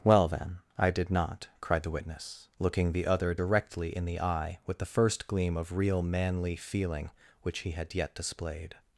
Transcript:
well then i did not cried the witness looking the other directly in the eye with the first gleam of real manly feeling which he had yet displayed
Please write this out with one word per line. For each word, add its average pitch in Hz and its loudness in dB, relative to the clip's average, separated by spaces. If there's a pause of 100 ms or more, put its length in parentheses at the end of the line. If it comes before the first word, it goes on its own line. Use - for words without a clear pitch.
well 104 8
then 87 -6 (180)
i 92 6
did 90 0
not 90 0 (140)
cried 80 0
the 82 -4
witness 76 -10 (100)
looking 90 2
the 85 -2
other 90 2
directly 90 -2
in 87 -2
the 85 -4
eye 82 -4
with - -6
the 95 -4
first - 2
gleam 90 0
of 82 -4
real 95 2
manly 90 0
feeling 80 -4 (320)
which - -4
he 87 -6
had 82 -8
yet 85 -4
displayed 80 -8 (200)